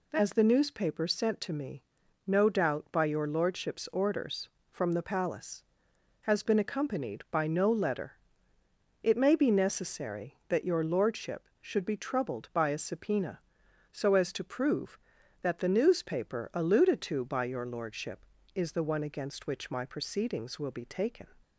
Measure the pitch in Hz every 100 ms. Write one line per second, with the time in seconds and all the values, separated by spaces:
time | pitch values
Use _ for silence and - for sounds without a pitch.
0 | _ 247 208 - 220 254 294 - 180 -
1 | 165 - 226 - - 151 131 135 _ _
2 | _ _ - 196 208 196 165 147 - 170
3 | 156 151 151 156 175 180 175 - - 185
4 | 202 - - - - _ _ - 175 170
5 | 170 190 180 104 - - _ _ _ _
6 | _ _ - 208 - 220 202 269 294 185
7 | 120 107 - 160 156 165 202 226 160 123
8 | 80 _ _ _ _ _ _ _ _ _
9 | 220 226 277 311 269 196 190 - 180 -
10 | 127 104 113 _ _ 170 180 170 160 180
11 | 214 220 - - _ _ - 214 180 208
12 | - 262 233 117 - 170 156 151 - 165
13 | - 208 160 92 _ _ _ _ _ -
14 | 208 196 185 - 175 - 285 156 - -
15 | _ _ _ _ 180 170 180 202 311 349
16 | - 147 104 120 113 175 165 214 370 269
17 | - 143 127 135 123 127 123 120 113 -
18 | - 98 - _ _ - 165 - 151 151
19 | 151 151 139 - - 135 - 127 127 147
20 | - 202 233 147 117 - 143 123 120 -
21 | 220 - - _ _